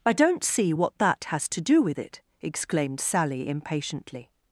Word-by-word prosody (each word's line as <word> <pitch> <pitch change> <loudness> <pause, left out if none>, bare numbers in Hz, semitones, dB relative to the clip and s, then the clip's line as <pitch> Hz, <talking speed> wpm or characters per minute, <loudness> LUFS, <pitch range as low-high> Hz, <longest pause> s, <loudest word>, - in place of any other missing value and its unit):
"I 230 - +5
don't 320 +6 +4
see 195 -9 +2
what 175 +2 0
that 200 -4 +2
has 155 -3 -2
to 175 - -3
do 310 - +6
with - - -2
it," - - -10 0.2
exclaimed 140 -6 -3
Sally 145 -7 0
impatiently. 145 -3 -7
160 Hz, 175 wpm, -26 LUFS, 145-205 Hz, 0.2 s, do